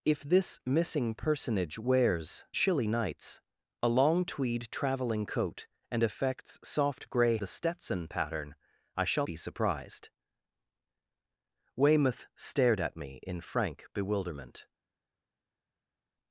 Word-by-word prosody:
If 150 Hz, -1 st, +1 dB
this 180 Hz, +5 st, +4 dB
missing 135 Hz, -4 st, +2 dB
personage 110 Hz, -, -1 dB
wears, 115 Hz, -9 st, +2 dB
chilly 165 Hz, -, +2 dB
nights, 115 Hz, +1 st, -2 dB, 0.4 s
a 120 Hz, -, +4 dB
long 150 Hz, +9 st, +4 dB
tweed 120 Hz, -7 st, -3 dB
traveling 130 Hz, -6 st, -1 dB
coat -, -, -4 dB, 0.2 s
and 115 Hz, -, -1 dB
affects 130 Hz, +4 st, -2 dB
soft 145 Hz, -2 st, -1 dB
gray 120 Hz, -2 st, +3 dB
the 100 Hz, -, -5 dB
Stetson 95 Hz, -, 0 dB
pattern, 75 Hz, -1 st, -4 dB, 0.4 s
I -, -, +1 dB
shall -, -, +1 dB
be -, -, -6 dB
surprised." -, -, -2 dB, 1.6 s
Weymouth 145 Hz, -1 st, +3 dB
stared 120 Hz, -6 st, +5 dB
at 85 Hz, -, -2 dB
me 65 Hz, -5 st, -11 dB
in 90 Hz, -2 st, -7 dB
frank 80 Hz, -, -3 dB
bewilderment. 95 Hz, -10 st, -4 dB
120 Hz, 110 wpm, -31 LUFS, 95-140 Hz, 1.6 s, stared